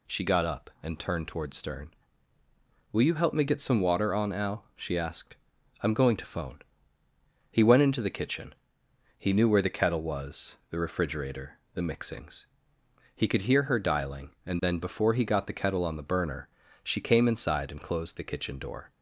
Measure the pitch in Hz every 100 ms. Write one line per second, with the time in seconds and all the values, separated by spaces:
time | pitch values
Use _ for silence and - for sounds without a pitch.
0 | - - 92 92 82 73 - _ 78 78
1 | - 87 80 82 73 - - 67 71 _
2 | _ _ _ _ _ _ _ _ _ 107
3 | 139 156 165 156 143 139 - 117 90 87
4 | 107 98 104 92 101 104 _ - - 85
5 | 82 - - - _ _ _ _ 110 110
6 | 131 107 - - 69 65 - _ _ _
7 | _ _ _ _ _ - 110 127 143 131
8 | 101 - 87 - - - _ _ _ _
9 | _ _ 98 98 113 104 92 - 90 82
10 | 80 71 71 - - - _ 85 82 -
11 | 80 76 69 67 69 - _ - 87 -
12 | - - 76 - - _ _ _ _ _
13 | _ - 110 107 98 135 135 120 92 76
14 | 69 69 69 _ - 90 87 87 90 -
15 | 107 117 110 104 - - 98 92 87 78
16 | 73 92 82 69 - _ _ _ - -
17 | - 117 120 113 - 76 71 76 - 85
18 | 82 - 78 73 - 67 65 55 - _